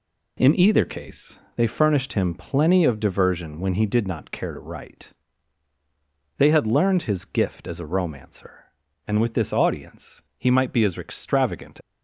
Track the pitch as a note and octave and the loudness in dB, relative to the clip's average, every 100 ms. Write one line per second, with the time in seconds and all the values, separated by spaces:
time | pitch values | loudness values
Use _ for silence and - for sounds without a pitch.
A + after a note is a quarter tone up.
0 | _ _ _ - B2+ F3 F#3+ D#3+ F2+ - | _ _ _ 2 4 6 4 4 0 -6
1 | D2 - - - _ - A#2 - D3+ D3 | -10 -12 -12 -16 _ -2 -2 2 2 2
2 | - G#2+ F2+ E2+ - C3+ D#3+ F#3 D#3 G#2+ | 0 0 0 -2 -4 0 4 4 4 2
3 | G#2 F#2 F#2 F2 D#2+ D#2 F#2+ F#2 A2 A#2+ | -2 2 2 0 -6 -4 -2 0 0 0
4 | F#2+ D#2 - - F2+ C#2+ D2 D#2+ - - | -2 -6 -8 -8 -8 -8 -10 -10 -12 -20
5 | - _ _ _ _ _ _ _ _ _ | -20 _ _ _ _ _ _ _ _ _
6 | _ _ _ - C#3+ D#3 A2 B2+ F#3+ F#3 | _ _ _ 0 2 4 2 2 2 0
7 | - F#2+ - - G#2 - G2 E2 D2+ F#2 | 0 -4 -2 -2 -2 -4 -10 -8 -4 -2
8 | F2 D#2 - - - - _ _ _ _ | -2 -6 -14 -18 -18 -20 _ _ _ _
9 | - G#2 A2+ A#2+ G#2+ A2 D#3+ D2 D#2 - | -2 0 0 0 0 0 0 -2 -12 -14
10 | - - _ _ B2+ B2+ C3 A#2 G#2 F2+ | -14 -14 _ _ 2 2 2 2 0 0
11 | - - - C#3 B2 F2 C#2+ - - _ | -8 -10 -2 0 0 -2 -10 -18 -20 _